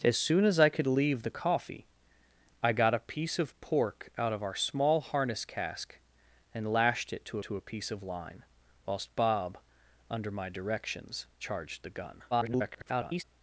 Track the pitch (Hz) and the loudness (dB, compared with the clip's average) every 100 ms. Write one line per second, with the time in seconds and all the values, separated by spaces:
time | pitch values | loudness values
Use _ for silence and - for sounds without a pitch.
0 | 120 117 - 170 208 165 151 - 135 131 | 4 2 2 4 6 6 6 6 2 4
1 | 147 131 117 - 170 170 - - - _ | 4 0 -4 -2 0 0 -4 -14 -16 _
2 | _ _ _ _ _ _ 120 113 113 113 | _ _ _ _ _ _ 0 4 4 4
3 | - - 160 - 151 _ - 151 113 - | -2 -6 -4 -2 -2 _ -2 2 2 -2
4 | - - 113 107 101 - - 139 143 160 | -14 -4 -2 -2 -4 -4 -4 2 2 2
5 | - 143 131 113 - - 85 - - - | 2 0 0 -2 -6 -4 -4 -6 -12 -16
6 | _ _ _ - _ 113 107 113 117 120 | _ _ _ -20 _ -6 0 4 4 2
7 | - - - 107 - 98 - 110 - 104 | -6 -8 -6 -8 -4 -8 -6 -8 -6 -8
8 | 95 90 82 90 - _ _ _ - 98 | -6 -8 -8 -14 -20 _ _ _ -6 -6
9 | - - 113 107 90 95 _ _ _ _ | -4 2 4 4 0 -8 _ _ _ _
10 | _ 117 104 101 92 92 95 110 - - | _ -6 -4 -4 -6 -4 -2 -2 -4 -8
11 | - - - _ - 98 - - - 95 | -8 -12 -12 _ -6 -6 -6 -10 -10 -10
12 | 87 - - 120 113 123 123 - - 127 | -12 -14 -2 0 2 0 -2 -8 -4 -4
13 | - 175 - _ | -2 -6 -8 _